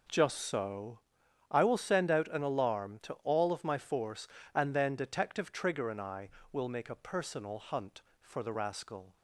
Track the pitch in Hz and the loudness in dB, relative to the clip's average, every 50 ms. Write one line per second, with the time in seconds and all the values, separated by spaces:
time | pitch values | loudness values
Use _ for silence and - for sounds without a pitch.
0 | _ - - 175 156 139 - - - - - 110 98 98 98 98 104 117 117 - | _ 0 6 6 6 6 4 -4 -6 -2 0 0 0 0 -4 -6 -8 -10 -12 -16
1 | _ _ _ _ _ _ _ _ _ _ - 147 170 226 247 - - - 196 190 | _ _ _ _ _ _ _ _ _ _ 4 6 6 6 4 2 2 2 4 4
2 | 185 170 160 156 160 - - 151 143 139 139 139 131 120 110 104 101 98 104 110 | 4 4 2 2 2 0 -4 -2 -2 0 2 4 4 4 2 0 -4 -8 -10 -14
3 | - - 143 - _ 143 147 160 170 175 175 - - 156 147 143 - - 147 131 | -12 -12 -12 -6 _ 2 4 4 4 2 0 -2 -2 -2 -2 -2 -2 -2 -2 -2
4 | 113 107 107 - - - - - - - _ - 143 143 139 143 139 139 139 127 | -2 -4 -6 -10 -12 -14 -16 -20 -20 -2 _ 0 0 2 2 2 2 2 0 -2
5 | 135 - - 180 202 - - - 185 - - - - 180 165 147 123 113 107 104 | -4 -4 0 -2 -2 0 -2 -6 -6 -6 -8 -2 -2 0 0 0 -4 -4 -4 -4
6 | 98 98 95 98 101 98 - - - - - 143 127 123 123 120 113 - 120 _ | -6 -6 -6 -8 -10 -12 -16 -20 -20 -6 -4 -4 -2 -2 -4 -6 -6 -8 -12 _
7 | - - - 180 156 - - 139 104 101 104 107 - - 151 131 101 95 _ - | -8 -4 -4 -4 -4 -4 -8 -6 -6 -6 -8 -8 -6 -4 -4 -4 -4 -6 _ -18
8 | _ _ _ _ _ - - 135 110 117 110 110 104 104 98 - - - 113 95 | _ _ _ _ _ -8 -8 -4 -4 -2 -2 -2 -2 -2 -4 -8 -10 -10 -12 -12
9 | 95 95 _ _ | -12 -16 _ _